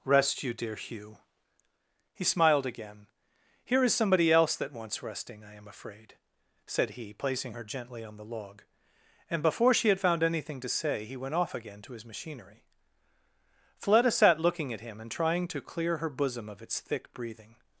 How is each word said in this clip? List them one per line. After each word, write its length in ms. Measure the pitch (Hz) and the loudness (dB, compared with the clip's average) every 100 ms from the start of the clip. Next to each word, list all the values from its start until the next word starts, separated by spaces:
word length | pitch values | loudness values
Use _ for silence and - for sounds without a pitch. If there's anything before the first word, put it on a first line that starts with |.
"Rest 380 | 135 139 135 - | 6 4 4 -2
you, 120 | 131 | -4
dear 220 | 113 113 | -4 -6
Hugh!" 440 | 110 - 110 104 110 _ _ _ _ _ _ _ _ _ | -6 -8 -10 -12 -18 _ _ _ _ _ _ _ _ _
He 100 | _ | _
smiled 420 | 190 175 160 147 | -2 4 6 6
again. 420 | 131 120 107 107 104 _ _ _ _ _ | 2 -6 -12 -14 -20 _ _ _ _ _
"Here 200 | - 262 | -2 2
is 100 | 254 | 2
somebody 380 | - 208 185 165 | 2 2 4 6
else 240 | 160 160 | 6 4
that 160 | - 147 | 0 -6
wants 320 | 135 110 - | -6 -8 -8
resting, 400 | 117 101 - 107 | -8 -10 -12 -14
I 100 | 107 | -16
am 140 | 104 104 | -16 -18
afraid," 500 | - 117 104 110 - _ _ _ _ | -14 -14 -14 -20 -20 _ _ _ _
said 260 | - - 123 | -6 -2 -2
he, 220 | 117 104 | -4 -12
placing 400 | 107 139 131 123 | -6 -4 -4 -6
her 100 | 117 | -10
gently 400 | 107 131 123 120 | -8 -10 -8 -10
on 140 | 110 107 | -12 -12
the 80 | |
log; 380 | 107 113 101 104 _ _ _ _ _ _ _ | -10 -8 -10 -16 _ _ _ _ _ _ _
and 140 | 165 | 2
before 300 | 156 - 240 | 2 4 4
she 160 | 240 220 | 6 4
had 100 | 190 | 4
found 240 | 185 170 | 2 2
anything 360 | 165 165 147 135 | 2 0 -4 -8
to 80 | 123 | -4
say 360 | - 156 120 | -2 -2 -2
he 100 | 107 | -4
went 200 | 131 131 | -8 -2
off 180 | 160 180 | -2 0
again 280 | 127 107 104 | -4 -8 -14
to 100 | 104 | -12
his 120 | 117 | -14
machinery. 580 | 113 107 160 139 92 107 _ _ _ _ _ _ _ _ _ _ _ _ | -12 -12 -10 -12 -14 -20 _ _ _ _ _ _ _ _ _ _ _ _
Fleda 340 | - 220 240 | 4 6 6
sat 280 | - 202 156 | 6 6 8
looking 340 | 165 170 143 | 2 0 -6
at 80 | 113 | -6
him 180 | 117 107 | -8 -10
and 120 | 113 | -10
trying 360 | - 160 175 175 | -2 0 0 -2
to 140 | 143 | -6
clear 360 | - - 170 165 | -6 -4 -2 -2
her 120 | 156 | -4
bosom 400 | 131 139 120 107 | -2 -2 -2 -10
of 120 | 101 | -12
its 180 | 113 - | -10 -10
thick 340 | _ 139 - | _ -6 -6
breathing. 420 | - 117 110 107 117 _ _ | -10 -8 -10 -18 -20 _ _